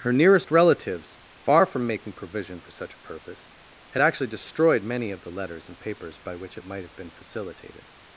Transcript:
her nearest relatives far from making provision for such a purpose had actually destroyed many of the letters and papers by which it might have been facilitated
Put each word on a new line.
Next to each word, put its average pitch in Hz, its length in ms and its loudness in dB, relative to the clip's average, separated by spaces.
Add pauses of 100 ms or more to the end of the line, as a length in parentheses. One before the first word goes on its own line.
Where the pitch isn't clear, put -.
her 123 120 0
nearest 170 360 6
relatives 151 680 2 (180)
far 156 300 4
from 123 180 -4
making 110 280 -6
provision 92 460 -10
for - 120 -20
such - 240 -14
a - 60 -20
purpose - 520 -16 (380)
had 135 120 0
actually 139 280 2
destroyed 120 560 2
many 117 260 -4
of 92 120 -8
the 87 100 -12
letters 87 360 -10
and 87 120 -18
papers 90 400 -10
by 90 160 -10
which 90 200 -14
it 87 80 -14
might 95 200 -10
have 87 100 -18
been 87 160 -14
facilitated - 760 -14 (320)